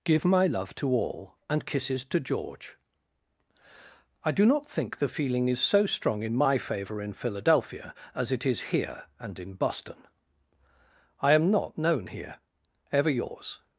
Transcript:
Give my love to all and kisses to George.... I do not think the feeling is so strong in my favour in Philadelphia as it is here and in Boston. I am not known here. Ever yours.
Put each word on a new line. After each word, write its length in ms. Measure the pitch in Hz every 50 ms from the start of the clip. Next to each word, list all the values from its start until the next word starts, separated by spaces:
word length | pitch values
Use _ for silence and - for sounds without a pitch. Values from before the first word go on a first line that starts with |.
| _
Give 220 | - 156 156 -
my 220 | 175 190 185 190
love 260 | 175 120 95 95 - -
to 140 | - - 135
all 460 | 127 120 95 73 - 78 98 - _ _ _ -
and 160 | 151 156 -
kisses 400 | - - 139 - - 131 127 -
to 140 | _ - 170
George.... 560 | 135 - 139 95 76 71 67 - - - - _ _ _ _ _ _ _ _ _ _ _ _ _ _ _ _ _ _ - - - - - - _ _ _ _ _ -
I 80 | 160
do 140 | 139 156 208
not 220 | 226 285 294 285
think 320 | - - - 127 104 - -
the 100 | 143 131
feeling 400 | - - 147 131 123 123 123 127
is 100 | 123 -
so 280 | - - - 202 208
strong 340 | - - - - 139 107 104
in 140 | 107 110 113
my 240 | 127 147 135 143 117
favour 420 | - - 113 101 98 - 107 104
in 120 | 104 104 101
Philadelphia 840 | - - 117 101 101 110 160 160 135 - - - - - - - - - - _
as 180 | - - -
it 140 | 131 123 -
is 240 | 139 120 - - -
here 360 | - 147 82 - 62 - - _ _
and 220 | _ 120 104 90 92
in 160 | 90 95 95
Boston. 500 | 90 143 127 - - - - - - - _ _ _ _ _ _ _ _ _ _ _ _ _ _ _ _ _ _ _ _ _ _ _
I 120 | - 139 151
am 160 | 156 160 185
not 260 | 214 170 82 - -
known 340 | - 156 165 165 117 92
here. 320 | 87 - - 76 - - _ _ _ _ _ _ _ _ _ _ _
Ever 180 | - 143 143 156
yours. 500 | 135 120 82 - - - - - - - _ _ _